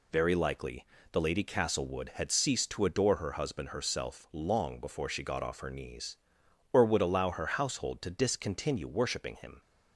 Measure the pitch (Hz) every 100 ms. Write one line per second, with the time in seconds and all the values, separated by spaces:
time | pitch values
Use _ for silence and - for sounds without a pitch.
0 | _ 80 82 90 78 71 65 62 - -
1 | - 87 80 90 95 101 82 - 67 65
2 | 64 - 82 - - 123 - - 95 98
3 | 101 90 78 69 73 - 69 73 - -
4 | 64 - - 78 80 110 76 62 69 -
5 | 71 - 71 65 62 - 67 67 64 60
6 | - - _ _ _ _ _ 131 113 107
7 | 90 92 92 - 80 - 139 - 65 65
8 | - 90 127 - 101 92 151 123 65 82
9 | 123 - 64 58 60 - _ _ _